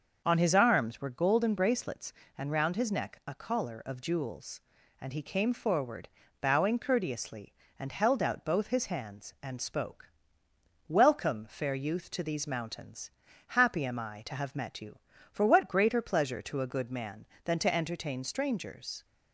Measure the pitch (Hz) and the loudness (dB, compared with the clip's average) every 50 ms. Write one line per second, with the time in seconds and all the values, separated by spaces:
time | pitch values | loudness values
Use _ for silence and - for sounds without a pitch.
0 | _ _ _ _ _ 165 170 165 175 165 170 190 226 247 208 151 117 113 - - | _ _ _ _ _ 2 4 6 6 6 8 8 8 8 6 4 2 0 -4 -6
1 | 139 135 123 - 170 185 214 233 233 220 214 185 185 214 247 240 - - - - | -8 -8 -2 2 2 4 4 4 4 2 2 2 2 2 2 0 -2 -6 -8 -8
2 | - - _ - - - _ - 139 143 151 156 151 170 180 202 254 214 202 147 | -10 -14 _ -16 -20 -18 _ -8 -4 -2 0 0 0 0 0 0 -2 0 0 -2
3 | 98 - - - _ - 135 _ - - 226 240 160 120 113 113 - 131 131 127 | -2 -4 -10 -14 _ -12 -12 _ -6 -4 -2 -2 -2 -4 -6 -8 -8 -8 -8 -6
4 | - 160 170 170 143 113 85 - - - - - _ _ _ _ _ _ _ _ | -4 -2 -2 -2 -2 -4 -6 -10 -12 -14 -14 -14 _ _ _ _ _ _ _ _
5 | - 131 123 151 143 - - 190 208 240 240 - - 226 185 151 131 120 113 90 | -10 -6 -6 -6 -8 -4 -2 -2 0 0 -2 -2 -2 0 0 0 -2 -4 -8 -10
6 | - - _ _ - _ _ _ - 135 139 147 180 208 233 233 - - 262 240 | -12 -16 _ _ -20 _ _ _ 0 2 2 4 2 2 0 -2 0 0 0 2
7 | 190 143 120 110 - - - 107 98 - _ _ _ _ _ _ 135 135 - - | 2 -2 -4 -6 -6 -8 -10 -12 -14 -14 _ _ _ _ _ _ -8 -8 -2 0
8 | 208 233 277 220 180 123 - - _ 160 160 202 208 - 208 202 - - 185 139 | 2 2 4 2 2 0 0 -2 _ 0 0 0 0 0 -2 -2 0 -2 -4 -4
9 | 113 107 98 104 - - - _ - 135 127 123 - - - 156 120 - - _ | -4 -8 -12 -14 -16 -18 -18 _ -10 -8 -6 -6 -6 -4 -4 -4 -4 -4 -8 _
10 | - _ _ _ _ _ _ _ _ _ _ _ _ _ _ _ _ - 156 190 | -20 _ _ _ _ _ _ _ _ _ _ _ _ _ _ _ _ 0 6 8
11 | 247 294 294 - - 160 120 107 107 - - - 151 143 135 135 135 147 165 180 | 8 8 8 4 0 -2 -2 -2 -8 -12 -8 -4 -2 -2 -2 -2 -2 -2 -4 -4
12 | - - - - 160 156 151 147 - 147 135 123 117 110 - - - 104 104 - | -6 -6 -8 -6 -4 -4 -4 -4 -4 -4 -4 -4 -4 -6 -8 -12 -12 -14 -12 -14
13 | - - _ _ _ _ - - _ _ - 247 254 240 - 175 139 127 123 120 | -14 -14 _ _ _ _ -20 -20 _ _ 2 4 4 4 2 -2 -2 -2 -2 -4
14 | 113 107 104 107 113 - - 131 143 135 - 143 123 101 - - 107 107 - - | -4 -6 -8 -10 -10 -8 -4 -4 -4 -4 -4 -6 -6 -6 -8 -10 -12 -12 -14 -18
15 | _ _ _ - - _ _ - 214 214 302 381 - - - 190 208 226 226 240 | _ _ _ -20 -20 _ _ 2 4 6 6 6 4 4 2 4 4 4 2 0
16 | 226 - - 165 147 127 127 - - - - 139 131 127 - 135 127 117 131 123 | -2 0 0 0 2 0 -2 -6 -6 -4 -4 -4 -4 -2 -2 -4 -4 -2 -4 -6
17 | 117 104 98 107 113 _ - - _ - 170 160 - 196 - 170 160 156 170 - | -6 -8 -10 -12 -18 _ -20 -10 _ -2 0 2 2 2 2 2 -2 -2 -6 -6
18 | - 151 131 127 131 - - - 277 285 247 170 - 101 - - - - - - | -4 -4 -4 -4 -4 -4 -4 -2 -2 0 -2 -2 -4 -8 -12 -12 -12 -12 -12 -12
19 | _ _ _ _ _ _ | _ _ _ _ _ _